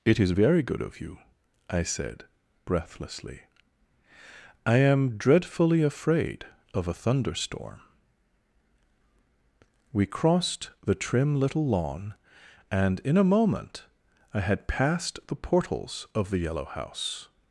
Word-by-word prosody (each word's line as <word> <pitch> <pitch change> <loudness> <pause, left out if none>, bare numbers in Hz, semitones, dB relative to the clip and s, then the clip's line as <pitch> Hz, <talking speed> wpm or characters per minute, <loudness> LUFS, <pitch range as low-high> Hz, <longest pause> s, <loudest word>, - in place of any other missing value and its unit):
"It 110 0 +4
is 95 -3 +4
very 150 - +5
good - - -5
of - - -9
you," - - -12 0.5
I 90 - 0
said, 85 - -5 0.4
breathlessly. - - -6 1.2
"I 115 +2 +6
am 135 -3 +4
dreadfully 165 - +4
afraid 150 +1 0 0.3
of 90 -2 -2
a 85 - -2
thunderstorm." 115 +8 -3 2.1
We 100 -1 +3
crossed 170 - +1
the 100 - +1
trim 140 +4 +1
little 135 +3 +1
lawn, 90 - -2 0.6
and 95 -1 +1
in 145 +7 +3
a 195 -2 +6
moment 210 -1 +1 0.5
I - - 0
had - - -1
passed 155 +6 -1
the 150 - -4
portals 180 +5 -2
of 105 -4 -1
the 95 -4 -1
Yellow 80 0 -5
House. - - -7
135 Hz, 120 wpm, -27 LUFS, 100-165 Hz, 2.1 s, I